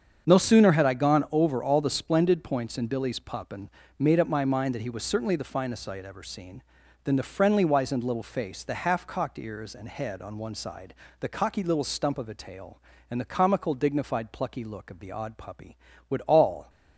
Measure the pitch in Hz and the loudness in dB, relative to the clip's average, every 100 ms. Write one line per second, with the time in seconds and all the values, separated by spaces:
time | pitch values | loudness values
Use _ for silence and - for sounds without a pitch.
0 | _ _ - 185 - 220 214 156 139 127 | _ _ 6 6 8 8 8 6 2 2
1 | 143 151 - 156 160 127 131 147 147 - | 4 4 2 2 2 0 2 2 2 -4
2 | - 160 175 175 - 131 113 - 113 131 | 0 2 4 2 0 -6 -4 -6 -4 -2
3 | 131 113 - 110 95 101 104 - - _ | -4 -6 -8 -10 -10 -14 -14 -18 -20 _
4 | 143 170 165 151 135 131 135 120 120 113 | 4 4 4 0 0 0 -2 -4 -6 -8
5 | - 214 233 165 131 139 131 113 - 98 | -2 -2 0 -2 -2 -4 -4 -8 -10 -10
6 | 95 95 90 - 90 98 _ _ _ _ | -12 -16 -16 -16 -16 -18 _ _ _ _
7 | - 135 - - 196 208 170 143 127 131 | -2 0 -2 2 4 4 4 2 0 -2
8 | 123 117 - - 101 - - 120 175 180 | -2 -6 -6 -8 -6 -10 -10 -4 -2 -2
9 | - - 147 - 113 107 107 - 110 - | -4 -6 -6 -6 -10 -10 -12 -14 -14 -8
10 | 127 95 101 107 110 104 - 85 92 - | -8 -8 -10 -10 -10 -8 -10 -12 -18 -20
11 | - _ 123 - 214 214 175 160 131 - | -20 _ -10 -2 -2 -2 0 0 -2 -2
12 | 147 139 110 104 - 92 92 - _ - | -2 -2 -8 -12 -14 -16 -16 -20 _ -20
13 | _ 120 117 - 185 196 - 127 147 143 | _ -6 -4 2 4 4 0 -2 0 0
14 | 135 120 113 - 127 - 110 101 - 90 | -4 -6 -6 -8 -8 -6 -10 -12 -14 -16
15 | 95 107 110 113 - - - - _ - | -12 -10 -10 -12 -16 -16 -20 -20 _ -20
16 | _ 131 - 156 117 82 - _ _ | _ -4 6 6 6 0 -16 _ _